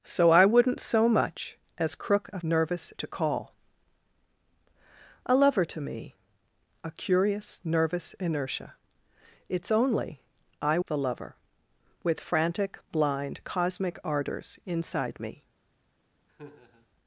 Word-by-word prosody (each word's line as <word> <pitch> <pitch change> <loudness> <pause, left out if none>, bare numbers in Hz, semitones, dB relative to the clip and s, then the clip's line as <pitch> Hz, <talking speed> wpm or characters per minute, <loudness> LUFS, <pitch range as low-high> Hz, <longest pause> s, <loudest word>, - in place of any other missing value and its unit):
So 170 -1 +4
I 175 +3 +10
wouldn't 240 +4 +5
so 225 0 +4
much 230 -2 0 0.2
as - - -1
crook 205 -3 0
a 190 - -5
nervous 160 0 0
to - - -7
call - - -3 1.7
a 250 - +4
Lover 275 -8 +5
to 165 - -6
me: 145 - -8 0.7
a 165 - -7
curious 200 +5 0
nervous 160 0 0
inertia. 150 -8 -4 0.7
It's 180 +3 -4
only 220 - +1 0.4
I 155 +3 +2
the 150 - -2
Lover 130 -3 -4 0.7
with 165 -2 -1
frantic 170 +5 -1
blind 140 -3 -1
cosmic 180 0 -2
ardors 145 -3 -3
inside 170 -2 -3
me. - - -9
175 Hz, 110 wpm, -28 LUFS, 160-200 Hz, 1.7 s, I